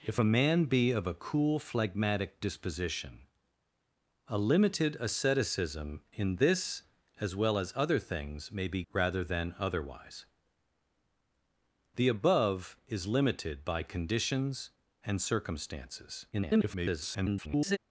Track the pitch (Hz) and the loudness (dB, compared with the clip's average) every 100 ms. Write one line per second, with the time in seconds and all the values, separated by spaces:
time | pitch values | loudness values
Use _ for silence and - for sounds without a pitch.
0 | - 107 110 117 143 170 147 127 120 117 | 0 4 6 6 6 4 4 4 4 2
1 | 90 85 - 147 151 151 - 120 110 95 | -2 -4 -2 0 2 0 -2 0 0 0
2 | 107 101 98 _ 101 - 95 82 87 - | 2 2 -2 _ -6 -4 -6 -4 -4 -4
3 | - 58 65 _ _ _ _ _ _ _ | -8 -16 -20 _ _ _ _ _ _ _
4 | _ _ - 107 104 170 208 - 156 139 | _ _ -4 0 4 6 4 2 -2 0
5 | 113 - 135 135 120 - 82 78 76 73 | -4 0 2 2 0 -2 -4 -4 -8 -8
6 | _ - 98 90 147 185 - - _ _ | _ -4 -2 2 2 2 -2 -10 _ _
7 | _ - 104 95 110 104 90 - 151 139 | _ -6 -6 0 2 2 0 -2 0 0
8 | - 85 73 76 - 104 95 95 87 98 | 0 -6 -4 -8 -8 -4 -2 -2 -2 0
9 | 90 92 87 85 85 - 95 87 69 64 | 0 0 -2 -2 -2 -2 -2 -2 -4 -12
10 | - - - _ _ _ _ _ _ _ | -16 -18 -18 _ _ _ _ _ _ _
11 | _ _ _ _ _ _ _ _ _ - | _ _ _ _ _ _ _ _ _ 2
12 | 127 110 151 175 107 95 - - _ 107 | 2 4 4 4 4 0 -6 -18 _ -6
13 | 90 127 135 - 82 71 - 82 78 87 | 0 2 2 0 -6 -6 -4 -4 -4 -4
14 | 82 113 - 135 135 131 - _ _ _ | -2 -2 0 -2 -2 -6 -12 _ _ _
15 | - 98 - 110 - 78 - 76 71 - | -4 -4 0 -2 -2 -8 -8 -10 -10 -16
16 | - - - 107 85 220 - 95 87 80 | -14 -16 -6 -4 2 2 2 -2 -2 -2
17 | - 98 95 101 78 147 196 196 _ | -4 -2 -2 -2 -2 -2 0 -2 _